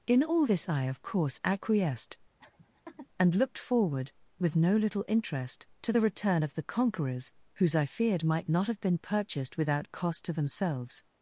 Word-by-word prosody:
In 245 +3 +6
all 320 -1 +2
this 200 - +2
I 140 -5 0
of 130 0 -4
course 160 - 0
acquiesced, 190 - 0 1.0
and 180 -1 +5
looked 255 +6 +1
forward 165 - 0 0.3
with 170 -3 0
no 170 +5 +5
little 215 -1 0
interest 150 - -2 0.2
to 230 - 0
the 235 0 +4
return 195 -6 +2
of 145 - -4
the 160 - -4
conquerors, 155 - -2 0.2
whose 175 -5 +3
I 150 -2 +3
feared 195 +1 0
might 160 0 +1
not 175 +6 +2
have 230 -3 -2
been 180 -4 +1
purchased 195 -11 -3
without 150 -2 0
cost 170 -2 -2
to 170 - -1
themselves. 145 -4 -1
175 Hz, 170 wpm, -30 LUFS, 150-215 Hz, 1.0 s, In